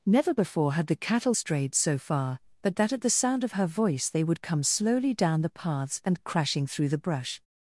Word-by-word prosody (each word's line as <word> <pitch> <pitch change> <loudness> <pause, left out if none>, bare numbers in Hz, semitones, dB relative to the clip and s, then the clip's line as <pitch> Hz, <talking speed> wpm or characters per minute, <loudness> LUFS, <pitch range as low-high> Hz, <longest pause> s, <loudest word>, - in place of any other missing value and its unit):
Never 280 - +4
before 160 - 0
had 170 0 -1
the 165 - +1
cattle 235 - +1
strayed 140 - -1
so 150 -5 +3
far 130 -2 -3 0.2
but 200 -3 -1
that 215 +2 +2
at 265 -3 -3
the 245 - +3
sound 255 +2 +3
of 235 - -4
her 195 -1 0
voice 165 - 0
they 160 0 0
would 165 0 -1
come 155 -4 -2
slowly 245 - +2
down 165 -6 +2
the 170 - -1
paths 145 -5 -4
and 180 -4 -1
crashing 150 -3 0
through 145 +1 -1
the 155 +1 -1
brush. 145 -6 -4
170 Hz, 220 wpm, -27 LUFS, 145-215 Hz, 0.2 s, Never